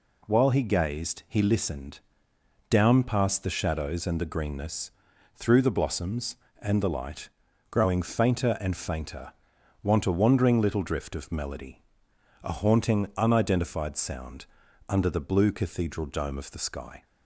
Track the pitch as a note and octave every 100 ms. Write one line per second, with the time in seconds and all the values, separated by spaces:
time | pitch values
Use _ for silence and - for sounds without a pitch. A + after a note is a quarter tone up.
0 | _ _ - A2 C3+ C3 A2+ G2 D#2 D2+
1 | E2 - _ G#2+ G2+ A2 - C#2+ C2+ -
2 | _ _ _ _ _ _ _ A2 A2 B2+
3 | B2+ G#2 G2 - F#2+ - F2+ D#2 C#2+ E2+
4 | F2+ E2+ D#2 E2 D2+ C#2 D2 - - _
5 | _ _ _ _ - B2 C3 F#2+ D2+ -
6 | F2 A#2 - - _ _ G#2 G#2 G2 C2+
7 | C2+ D2 - _ _ _ _ - F#2+ F2+
8 | F2+ - A#2 A#2+ B2 G#2+ F#2+ F2 - D#2+
9 | D2+ - B1+ _ _ _ _ _ G2+ G#2+
10 | - F2 A2+ C3 B2 A#2+ G#2 G2+ E2+ D2+
11 | - D#2 - D#2+ C#2+ C2+ C2 - _ _
12 | _ _ _ _ - D#2+ G#2 A2+ A2+ G#2+
13 | G2+ - A2+ A#2 G#2+ F#2 E2 E2 D2+ D2
14 | - C2+ B1+ C2 - _ _ _ - G2
15 | F2+ D#2+ C#2+ G2 G#2 G2 F2+ - D#2+ D#2+
16 | D#2 D#2 C#2+ C#2 - - - - B1 -
17 | _ _